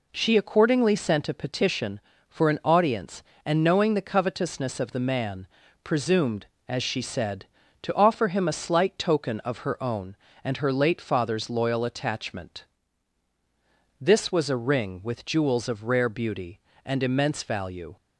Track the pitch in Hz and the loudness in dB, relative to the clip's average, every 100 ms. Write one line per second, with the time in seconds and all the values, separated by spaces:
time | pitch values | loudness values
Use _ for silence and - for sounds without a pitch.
0 | _ - - 220 - 214 226 254 226 208 | _ -6 2 2 4 4 6 6 4 2
1 | - 151 151 143 143 - 190 - 107 101 | 2 0 0 -6 -8 0 0 0 -6 -6
2 | _ _ _ - 156 151 - 170 170 107 | _ _ _ 0 2 2 4 4 4 -2
3 | 82 - _ _ - 156 165 185 214 208 | -6 -16 _ _ -2 2 4 4 4 0
4 | - 196 180 - 175 - 131 - 120 127 | 0 0 0 -2 -6 -2 -6 -4 -4 -2
5 | 127 131 110 95 92 _ _ _ - 156 | -2 -2 -4 -8 -14 _ _ _ -2 -2
6 | 127 185 135 104 - _ - 127 - 135 | 2 2 2 -2 -8 _ -6 -4 -2 -6
7 | 117 - 107 98 - _ _ _ - - | -4 -2 -2 -4 -12 _ _ _ -4 4
8 | 208 - 220 190 175 143 - 170 190 - | 4 4 0 0 -2 -4 0 2 2 -2
9 | - 151 - 107 120 123 143 - 131 110 | 0 0 0 -4 -6 -6 -6 -4 -4 -4
10 | 92 98 _ _ 127 127 143 135 147 175 | -8 -16 _ _ -6 -2 -2 2 2 0
11 | - 135 113 110 - 117 117 117 120 - | 0 0 0 -4 -2 0 0 0 -2 -4
12 | 127 107 - 92 80 - _ _ _ _ | -4 -4 -8 -12 -14 -18 _ _ _ _
13 | _ _ _ _ _ _ _ _ _ _ | _ _ _ _ _ _ _ _ _ _
14 | 131 220 - 180 139 127 117 139 101 92 | 2 2 4 0 0 -2 2 0 0 -6
15 | 110 120 - 160 147 120 110 107 110 127 | -8 -8 -2 0 2 0 -2 -6 0 0
16 | 123 110 113 98 87 98 _ _ - 135 | 0 -2 -4 -4 -10 -14 _ _ -6 -2
17 | 131 131 147 147 - 107 95 90 80 - | 0 2 0 -2 -6 -4 -4 -8 -12 -14
18 | _ | _